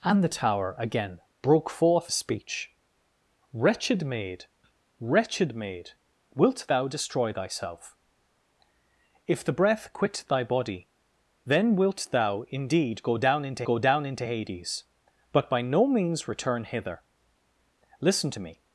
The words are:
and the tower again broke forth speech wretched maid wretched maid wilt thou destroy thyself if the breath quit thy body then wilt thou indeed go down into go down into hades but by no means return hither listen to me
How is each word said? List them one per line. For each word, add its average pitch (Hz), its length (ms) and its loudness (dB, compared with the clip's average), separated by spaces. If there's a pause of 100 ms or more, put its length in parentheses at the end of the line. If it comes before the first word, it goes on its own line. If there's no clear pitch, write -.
and 196 200 4
the 165 60 2
tower 101 500 0
again 107 400 -2 (240)
broke 156 260 4
forth 170 420 2
speech - 580 -6 (800)
wretched 175 540 2
maid 104 400 -6 (540)
wretched 147 560 0
maid 98 360 -8 (440)
wilt 233 320 4
thou 135 200 2
destroy 131 460 -2
thyself 92 640 -8 (1300)
if 175 180 -2
the 160 100 -2
breath 208 380 2
quit - 380 -4
thy 131 140 2
body 113 440 -2 (600)
then 190 280 4
wilt 190 360 0
thou 107 380 0
indeed 135 520 0
go 117 160 0
down 135 260 2
into 127 220 -6
go 117 160 2
down 135 260 2
into 131 220 -6
hades 107 600 -8 (460)
but - 200 2
by 123 100 2
no 139 240 2
means 185 420 0
return 120 380 -4
hither 107 380 -8 (960)
listen 160 320 0
to - 80 -12
me 85 240 -14 (120)